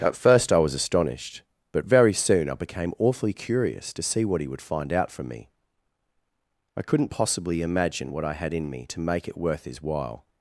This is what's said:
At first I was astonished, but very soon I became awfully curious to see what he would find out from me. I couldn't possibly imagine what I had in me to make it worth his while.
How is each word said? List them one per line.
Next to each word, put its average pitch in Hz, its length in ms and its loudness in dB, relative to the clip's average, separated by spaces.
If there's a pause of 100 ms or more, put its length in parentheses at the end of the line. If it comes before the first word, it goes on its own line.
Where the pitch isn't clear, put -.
At - 140 2
first 123 360 6
I 90 60 6
was 78 160 4
astonished, 69 680 -2 (280)
but 78 140 -2
very 117 280 6
soon 90 360 2
I 67 60 -4
became 87 420 -8
awfully 113 360 0
curious 113 600 -4
to - 80 -8
see 110 240 -2
what 92 160 0
he 71 60 -4
would 67 160 -10
find 73 280 -4
out 87 200 0
from 67 160 -10
me. 57 220 -12 (1300)
I - 60 -4
couldn't 147 280 0
possibly 87 520 -2
imagine 82 500 -2
what 78 140 -4
I 76 80 -4
had 80 220 -4
in 78 160 -4
me 62 200 -10
to - 120 -8
make 85 260 -2
it - 120 -12
worth 80 260 -2
his 64 160 -12
while. 71 460 -6 (140)